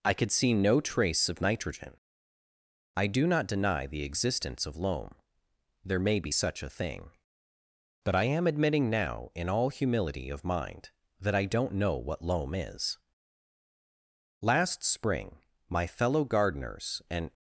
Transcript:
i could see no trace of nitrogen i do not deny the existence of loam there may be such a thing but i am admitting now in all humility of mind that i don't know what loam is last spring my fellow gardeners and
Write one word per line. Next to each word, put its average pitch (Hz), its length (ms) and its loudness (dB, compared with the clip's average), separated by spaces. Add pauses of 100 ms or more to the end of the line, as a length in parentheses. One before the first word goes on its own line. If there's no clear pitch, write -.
i 101 120 4
could 113 160 0
see 123 220 4
no 107 280 6
trace - 480 2
of 85 120 -4
nitrogen - 540 -2 (1000)
i 98 80 2
do 123 220 2
not 160 200 2
deny 98 380 0
the 73 180 -6
existence 71 640 -2
of 73 100 -8
loam 78 380 -2 (720)
there 92 140 0
may 104 200 2
be 76 140 -4
such - 320 -2
a 71 80 -8
thing - 400 -8 (920)
but 92 100 2
i 95 100 4
am 156 220 2
admitting 147 420 2
now 71 460 -2
in 85 140 -4
all 117 220 2
humility 90 580 0
of 71 160 -8
mind 80 460 -4 (280)
that 98 160 0
i 98 120 2
don't 117 260 0
know 98 240 2
what 64 280 -6
loam 85 300 0
is - 440 -6 (1400)
last 143 420 2
spring 90 520 -2 (320)
my 87 180 0
fellow 139 380 0
gardeners 80 840 -2
and 82 220 -4 (200)